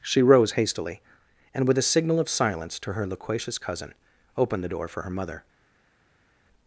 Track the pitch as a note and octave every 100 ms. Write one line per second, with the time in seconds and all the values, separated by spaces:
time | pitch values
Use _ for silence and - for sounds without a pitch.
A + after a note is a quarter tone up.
0 | - C3+ B2+ C3+ A2 - G#2+ - E2+ -
1 | _ _ _ _ _ B2+ C3 C3 C3 E3
2 | D#3+ E3 D#3 - A2+ E2+ E2 - - G2
3 | G2 F#2 - A2+ - - - F2 D2 -
4 | _ _ _ - A#2+ G2 F2+ F2 E2+ -
5 | F#2 F#2 F2+ D#2+ _ _ _ _ _ _
6 | _ _ _ _ _ _